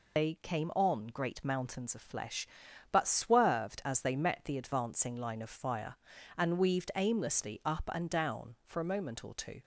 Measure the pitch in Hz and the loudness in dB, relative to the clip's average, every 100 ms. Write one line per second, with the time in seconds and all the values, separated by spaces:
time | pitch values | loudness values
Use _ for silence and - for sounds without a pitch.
0 | _ 151 156 165 - 165 160 - 190 131 | _ 0 0 -2 -4 -2 0 2 2 2
1 | 110 120 127 - 139 135 127 - 123 113 | -4 -4 -4 -2 -2 -2 -4 -6 -8 -10
2 | - 117 110 - - - - - - 196 | -8 -8 -6 -8 -10 -14 -20 -20 2 2
3 | - - - 240 214 120 107 - 139 135 | 4 -2 6 8 8 4 0 -4 -2 0
4 | 135 131 170 - - 139 - 135 120 123 | 2 2 2 0 -4 -4 0 0 0 -2
5 | 127 120 120 113 110 - 135 113 - - | -2 -2 -4 -4 -6 -4 -2 -2 -4 -10
6 | - - - - 170 175 190 180 - - | -18 -20 -12 0 2 6 4 4 0 0
7 | 196 226 123 - 107 110 - 156 - 170 | 2 2 0 -2 -4 -4 -2 0 -2 -2
8 | 170 170 156 113 113 120 _ 170 165 202 | 0 0 0 -4 -10 -18 _ -4 -2 -2
9 | 156 117 104 107 - 107 | -4 -8 -10 -10 -10 -12